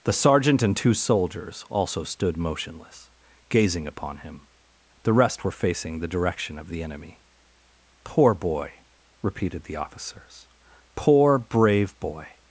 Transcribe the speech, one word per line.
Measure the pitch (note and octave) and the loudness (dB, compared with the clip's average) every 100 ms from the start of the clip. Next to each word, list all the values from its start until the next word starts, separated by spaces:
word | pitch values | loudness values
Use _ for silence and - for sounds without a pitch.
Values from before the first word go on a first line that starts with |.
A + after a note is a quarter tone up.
The | - | -2
sergeant | - D3 C#3 C3+ C3+ | 2 4 4 4 2
and | A2 | 2
two | G2 B2 | 2 0
soldiers | G#2+ - G#2+ F2 - - - - | 0 0 0 0 -6 -14 -16 -6
also | G#2 F#2 - | -4 -4 -4
stood | D#2 - F#2 | -8 -4 -4
motionless, | D#2+ E2 D#2 - E2 - - - _ _ _ _ | -2 -6 -6 -10 -16 -20 -20 -20 _ _ _ _
gazing | A#2 G#2 E2+ D2+ | 2 2 -2 -8
upon | - C#2+ C#2+ | -10 -12 -12
him. | D#2 D2+ _ _ _ _ _ _ | -16 -18 _ _ _ _ _ _
The | - | 0
rest | A2+ A#2+ - | 4 2 0
were | F#2+ | -6
facing | - G2 F2 E2+ D#2+ | -2 -4 -2 -8 -8
the | D#2+ | -6
direction | F2+ F2 - - D2+ | -2 -2 -4 -12 -12
of | D#2+ | -12
the | E2 | -10
enemy. | D#2+ D2 D#2+ - _ _ _ _ _ _ _ _ | -10 -12 -16 -20 _ _ _ _ _ _ _ _
"Poor | - - C3 | -4 4 4
boy!" | F2+ F2+ D2+ C#2+ - _ _ _ _ | 4 -4 -4 -6 -14 _ _ _ _
repeated | G2 - F#2 E2+ | -6 -4 -6 -6
the | - | -10
officers. | D#2 D2+ - - - - - _ _ _ _ _ | -10 -10 -12 -16 -16 -20 -20 _ _ _ _ _
"Poor, | - - C#3+ C#3+ C3+ | -2 4 6 6 4
brave | A#2 A#2 A2 G2+ G2+ _ | 2 4 6 4 0 _
boy | D#2 D#2 D2+ - _ | -10 -10 -16 -20 _